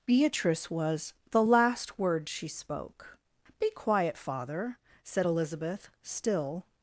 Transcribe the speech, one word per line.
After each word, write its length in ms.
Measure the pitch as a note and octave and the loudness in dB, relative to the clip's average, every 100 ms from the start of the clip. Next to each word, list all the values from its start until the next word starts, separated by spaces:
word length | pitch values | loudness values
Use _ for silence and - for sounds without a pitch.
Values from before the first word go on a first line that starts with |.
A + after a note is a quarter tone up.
| - | 4
'Beatrice' 640 | B3 D4+ - F3 D#3+ - | 4 4 2 0 0 -4
was 420 | E3 D#3 D#3 - _ _ | -2 0 -2 -6 _ _
the 140 | A3+ | 4
last 580 | A3 A#3 A#3+ A#3+ - - | 6 6 6 2 -10 -2
word 300 | F#3 D#3+ D3+ | 0 0 -4
she 180 | - D#3+ | -8 -8
spoke." 720 | - - D3 - - - - _ _ - _ | -10 -8 -8 -8 -14 -20 -20 _ _ -20 _
"Be 100 | A4 | -4
quiet, 440 | - - G3+ E3+ - | -2 0 2 0 -4
father!" 640 | - C3 B2+ D#3+ A#3+ A#3+ _ _ | -8 -6 -6 -6 -6 -8 _ _
said 240 | - G3 F3+ | -4 0 2
Elizabeth, 640 | E3 D#3 D#3 D#3+ G3 - _ | 0 -2 -4 -6 -6 -12 _
still 640 | - - A3+ F#3 C#3 E3+ - _ | -14 -4 -2 0 -2 -8 -12 _